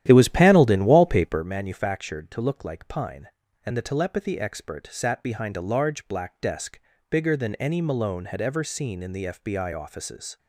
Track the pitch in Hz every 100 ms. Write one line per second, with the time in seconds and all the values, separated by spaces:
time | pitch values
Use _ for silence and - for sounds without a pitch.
0 | - 127 120 - 180 190 120 95 98 156
1 | 175 101 80 80 85 98 98 92 101 95
2 | - 78 80 - 123 - 87 80 - -
3 | 101 67 98 _ _ _ - 120 - 139
4 | 185 208 196 - 104 - - 73 - -
5 | 120 123 127 110 107 98 90 120 151 147
6 | _ 92 90 _ 110 76 - - _ _
7 | _ 156 160 147 113 104 139 175 160 127
8 | 107 90 90 95 113 156 151 - 135 90
9 | 90 95 92 - 110 95 90 80 76 -
10 | - 57 - -